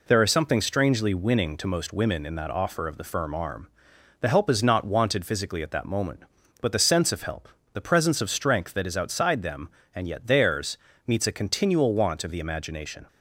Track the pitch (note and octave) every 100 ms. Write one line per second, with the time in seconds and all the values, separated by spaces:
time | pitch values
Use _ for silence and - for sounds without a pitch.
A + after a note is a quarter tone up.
0 | - A#2 G#2+ D#3+ D#3 A#2 - C#3 C#3 A#2+
1 | G#2+ F#2 G2+ A#2+ D#2+ D2+ G2 F2 - F2+
2 | A2+ E2+ D2 D#2+ D#2 F2+ F#2+ - E2 D2
3 | - F2+ D#2 D#2 D#2+ A#1 - _ _ -
4 | _ _ A#2 E3+ G3+ G#2+ A#2+ A2 G#2 G#2
5 | A2+ G#2 - G2+ G2 E2+ D2+ D#2 - G2
6 | F#2 - - _ _ _ A#2+ G#2+ - E3+
7 | E3 G#2 - - - _ _ G#2 - E3+
8 | D#3+ D3+ G#2+ - C#3+ A2+ E2+ G2 F#2 F#2
9 | E2+ - F3 C#3 F2 C#2+ D2+ _ _ -
10 | F2+ C#2+ A#2 C#3 G#2 D2 - - _ _
11 | - A2+ - - G2+ - G3+ E3+ B2+ G#2
12 | G2 D#2+ F2 E2+ D#2+ D#2+ D#2 D#2 D2+ -
13 | - _